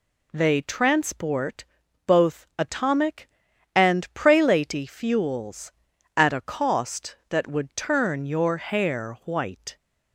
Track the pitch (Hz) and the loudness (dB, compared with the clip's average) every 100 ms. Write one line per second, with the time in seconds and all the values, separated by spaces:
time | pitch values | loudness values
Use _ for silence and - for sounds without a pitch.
0 | _ _ _ 151 160 143 - - 254 302 | _ _ _ -2 2 2 -2 -2 2 2
1 | - - 160 139 143 - - _ _ _ | -2 -8 -4 -4 -4 -8 -20 _ _ _
2 | - 175 170 - _ - 156 - 262 285 | 4 4 4 0 _ -8 -6 -2 0 0
3 | 311 - - _ _ _ _ 190 185 180 | 0 -4 -20 _ _ _ _ 2 4 2
4 | - - 302 311 294 175 147 151 139 - | -4 0 4 6 6 2 0 -6 -8 -8
5 | 233 233 160 127 107 - - _ _ _ | -2 -2 -2 -6 -10 -14 -20 _ _ _
6 | _ - 151 139 - - 285 156 123 - | _ 2 2 2 -8 -4 0 0 -2 -10
7 | - - _ 160 - 147 139 - - 294 | -14 -20 _ -4 -2 -6 -6 -10 -4 -2
8 | 220 139 139 156 165 165 - 208 185 127 | -2 -4 -4 -2 -2 -2 -4 -2 -2 -4
9 | 113 117 - 165 113 92 - - _ _ | -8 -12 -6 -6 -6 -10 -18 -20 _ _
10 | _ | _